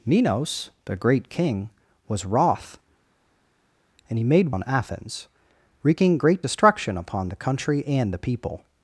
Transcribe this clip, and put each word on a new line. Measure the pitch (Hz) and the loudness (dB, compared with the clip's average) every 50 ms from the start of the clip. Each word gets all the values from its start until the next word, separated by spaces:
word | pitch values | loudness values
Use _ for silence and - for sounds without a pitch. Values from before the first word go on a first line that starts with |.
| _ | _
Minos, | 117 156 226 254 156 98 117 151 - - - - - _ _ _ | 2 2 4 4 2 2 0 -2 -4 -6 -10 -10 -14 _ _ _
the | - 101 | -8 -8
great | 92 - 117 135 127 - _ | 0 2 2 2 2 0 _
king, | - - 175 156 107 98 101 113 _ _ _ _ _ _ _ | -4 -2 -2 0 -2 -4 -6 -8 _ _ _ _ _ _ _
was | - 110 101 - | -6 -6 -6 -4
wroth, | 90 104 123 170 170 104 - - - - _ _ _ _ _ _ _ _ _ _ _ _ _ _ _ _ _ _ _ _ _ _ _ _ _ _ _ | -2 0 2 2 2 0 -2 -6 -20 -20 _ _ _ _ _ _ _ _ _ _ _ _ _ _ _ _ _ _ _ _ _ _ _ _ _ _ _
and | 117 | -4
he | 117 113 | -2 2
made | 123 151 180 202 143 | 4 4 4 4 2
on | 123 95 - | -2 -4 -4
Athens, | - 135 131 110 - 95 98 107 110 - - - _ _ _ _ _ _ _ _ _ _ _ | -2 -2 -2 -2 -4 -10 -10 -10 -14 -14 -14 -16 _ _ _ _ _ _ _ _ _ _ _
wreaking | - 147 165 - 190 180 175 139 | 0 0 2 4 4 2 4 4
great | - 160 180 185 | 4 2 2 2
destruction | - - - - - 214 208 - - - 98 | -2 -6 0 6 4 4 4 4 -6 -4 -4
upon | 87 85 - - 98 95 90 | -6 -6 -4 -4 -4 -4 -4
the | 95 | -6
country | - - 127 135 135 - - 147 143 - | -4 -2 -2 -2 -2 -2 -2 -2 -2 -2
and | 147 143 135 123 98 90 | 0 0 0 0 0 -2
the | 90 | -4
people. | - 127 123 - - - 82 - _ _ _ _ | -4 -4 -4 -4 -4 -8 -10 -10 _ _ _ _